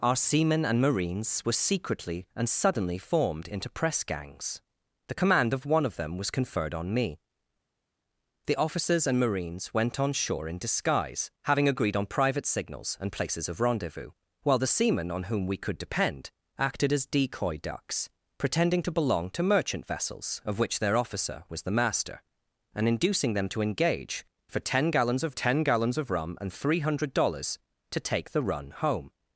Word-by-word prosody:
Our 120 Hz, +1 st, +4 dB
seamen 155 Hz, +4 st, +4 dB
and 115 Hz, -1 st, +3 dB
marines 110 Hz, -6 st, +1 dB
were 115 Hz, -, +1 dB
secretly 95 Hz, -, 0 dB
and 115 Hz, 0 st, 0 dB
suddenly 100 Hz, -, +2 dB
formed 95 Hz, -, 0 dB
into 100 Hz, +1 st, -6 dB
press 165 Hz, -2 st, 0 dB
gangs. 70 Hz, -2 st, -6 dB, 0.5 s
The -, -, -6 dB
command 180 Hz, -10 st, +5 dB
of 135 Hz, +1 st, -3 dB
one 155 Hz, 0 st, +4 dB
of 115 Hz, -, -3 dB
them 80 Hz, +2 st, -5 dB
was 100 Hz, +2 st, -2 dB
conferred 85 Hz, -, -2 dB
on 85 Hz, +4 st, -4 dB
me. 115 Hz, -10 st, -1 dB, 1.3 s
The -, -, +2 dB
officers 165 Hz, 0 st, +2 dB
and 125 Hz, -1 st, +3 dB
marines 95 Hz, -7 st, -1 dB
went 115 Hz, +4 st, 0 dB
on 140 Hz, +1 st, +2 dB
shore 135 Hz, -, -1 dB
in 85 Hz, +3 st, -6 dB
disguise, -, -, 0 dB
having 145 Hz, 0 st, +4 dB
agreed 110 Hz, -7 st, +2 dB
on 100 Hz, -, +1 dB
private 135 Hz, +7 st, +1 dB
signals -, -, -2 dB
and -, -, -3 dB
places 85 Hz, +1 st, -2 dB
of 85 Hz, -, -7 dB
rendezvous; 115 Hz, -10 st, -1 dB, 0.3 s
while 135 Hz, -3 st, +4 dB
the 130 Hz, -, +1 dB
seamen 200 Hz, -, +3 dB
on 90 Hz, +3 st, -5 dB
whom 100 Hz, -4 st, -1 dB
we 95 Hz, 0 st, -1 dB
could -, -, -5 dB
depend, 65 Hz, -2 st, -1 dB, 0.3 s
acted 135 Hz, +1 st, +1 dB
as 140 Hz, -2 st, +1 dB
decoy 125 Hz, -, -1 dB
ducks, -, -, -4 dB, 0.3 s
pretending 175 Hz, +1 st, +2 dB
to 170 Hz, -1 st, -2 dB
belong 95 Hz, -, +1 dB
to 170 Hz, -, -2 dB
merchant 200 Hz, -1 st, +2 dB
vessels, -, -, -3 dB
of 105 Hz, 0 st, -4 dB
which 115 Hz, -, +1 dB
their 105 Hz, +1 st, +3 dB
officer 120 Hz, -1 st, -2 dB
was 80 Hz, -, -7 dB
the 100 Hz, +5 st, -1 dB
master, 120 Hz, -3 st, +1 dB, 0.5 s
and 110 Hz, +2 st, +2 dB
inducing 135 Hz, -, +2 dB
them 100 Hz, -1 st, -1 dB
to 110 Hz, -, -3 dB
engage, 105 Hz, -2 st, 0 dB, 0.2 s
for -, -, -2 dB
ten 140 Hz, +6 st, +2 dB
gallons 125 Hz, -2 st, +2 dB
of 155 Hz, -5 st, -3 dB
ten 130 Hz, +3 st, +1 dB
gallons 120 Hz, -2 st, +2 dB
of 145 Hz, -9 st, -2 dB
rum 85 Hz, -1 st, -2 dB
and 95 Hz, -2 st, -5 dB
three 155 Hz, -, +1 dB
hundred 150 Hz, -2 st, -1 dB
dollars, -, -, +1 dB, 0.3 s
to -, -, -3 dB
take -, -, -2 dB
the -, -, +2 dB
run 70 Hz, -1 st, -3 dB
home. -, -, -2 dB
120 Hz, 180 wpm, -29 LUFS, 95-145 Hz, 1.3 s, command